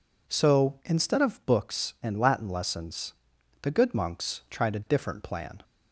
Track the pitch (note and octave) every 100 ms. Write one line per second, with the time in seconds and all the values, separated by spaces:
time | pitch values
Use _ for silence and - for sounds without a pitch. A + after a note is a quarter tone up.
0 | _ _ _ - D3+ C#3 C#3 C#3+ - E3
1 | - B3+ C4+ - - A2+ - - - -
2 | A#2 G#2 B2+ C3+ G#2+ F2+ F2+ F#2 E2 -
3 | - _ _ _ _ _ C#3+ D3 B3 A2+
4 | F2 E2+ - - _ - A2+ G#2 - C#3+
5 | - G#2 - F2 D2+ G2 - _ _